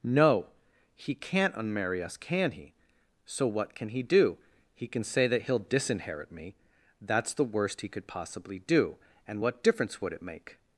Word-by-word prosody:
"No 145 +6 +6 0.5
he 145 - -6
can't 190 +1 +1
unmarry 100 -5 -2
us, 85 - -8
can 175 -1 0
he? - - -18 0.5
So 135 - -1
what 105 -2 -3
can 115 - -8
he 130 +3 -4
do? 120 - +6 0.4
He 120 - -8
can 115 -1 -4
say 115 +4 +3
that 125 0 +2
he'll 125 -2 0
disinherit 130 -5 -2
me. - - -14 0.5
That's 110 +2 0
the 150 - +2
worst 105 -4 -2
he - - -6
could - - -10
possibly 95 -1 -10
do, 95 - +3 0.3
and 105 0 -7
what 120 +3 -1
difference 230 0 +2
would - - -3
it - - -10
make? - - -14
120 Hz, 180 wpm, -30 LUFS, 105-135 Hz, 0.5 s, No